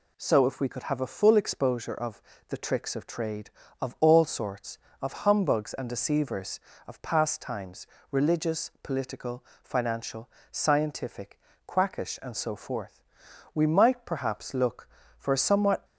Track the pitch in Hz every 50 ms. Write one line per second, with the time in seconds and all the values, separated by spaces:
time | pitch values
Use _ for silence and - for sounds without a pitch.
0 | _ _ _ _ - - 170 143 131 131 - - 143 127 - 131 - - 135 123
1 | 131 - - - - 214 233 214 202 - - _ 143 127 127 120 - - 107 -
2 | 120 117 107 - _ - - _ _ _ - - - - 139 120 - - - 113
3 | - - - - 113 110 107 104 107 - _ - - - _ _ - 131 - _
4 | 160 156 160 165 165 - - - 113 101 98 - - - - _ _ _ _ _
5 | - 135 - - - 208 208 208 190 147 123 107 107 - - - 131 117 123 -
6 | - - 147 151 147 - 113 98 95 - - - _ - - - - - - _
7 | - - 170 156 156 151 - - - - 120 104 95 92 90 - - _ - -
8 | _ _ - 135 143 156 175 165 - 165 160 - - - _ _ - - 135 131
9 | 131 - - - - 123 120 123 _ - - _ _ _ - 127 120 120 113 117
10 | - - - 113 117 _ _ - - _ - - - - 147 147 156 151 - -
11 | - 117 - - 101 _ - _ _ _ _ _ _ - - 185 190 190 - -
12 | 95 - - - - 127 117 - - 117 104 - - - 131 113 98 - _ _
13 | _ _ _ _ - - - - - - _ 156 156 151 156 185 220 254 254 -
14 | _ - 165 139 135 117 104 _ - - - 127 127 120 - - - _ - -
15 | - _ _ _ - 139 135 131 - - 202 202 208 202 196 - _ _ _